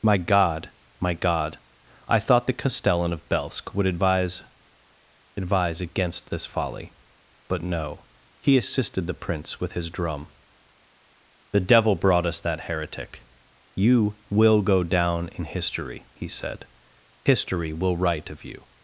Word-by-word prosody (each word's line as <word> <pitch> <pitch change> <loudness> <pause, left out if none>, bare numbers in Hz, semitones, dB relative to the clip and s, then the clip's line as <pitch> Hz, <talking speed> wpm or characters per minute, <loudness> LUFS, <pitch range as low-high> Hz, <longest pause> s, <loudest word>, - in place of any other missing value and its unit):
My 105 -2 +5
God! 90 -3 +2 0.3
my 90 -1 0
God! 80 -3 -1 0.5
I - - +5
thought 125 -1 +3
the 130 - +1
castellan 100 -10 +1
of 85 0 -8
Belsk - - -3
would 100 0 +1
advise 95 0 +1 0.9
advise 90 -3 0
against 90 0 -3
this - - -3
folly, - - -6 0.6
but 90 -3 -1
no, 80 -4 -5 0.4
he 140 - +5
assisted 105 -6 +1
the 90 - -2
prince 80 -3 -5
with - - -4
his 85 -1 -4
drum. 80 -4 -5 1.2
The 100 - +4
devil 110 +1 +6
brought 90 0 +3
us 85 0 0
that 80 -2 -3
heretic. 80 -6 -7 0.5
'You 105 0 +4
will 110 0 +6
go 95 -2 +3
down 85 -1 +1
in - - -7
history,' - - -4
he - - -9
said. - - -5 0.6
'History 85 -4 +2
will 90 +1 0
write 85 -4 0
of - - -12
you.' - - -13
90 Hz, 140 wpm, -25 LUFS, 85-100 Hz, 1.2 s, devil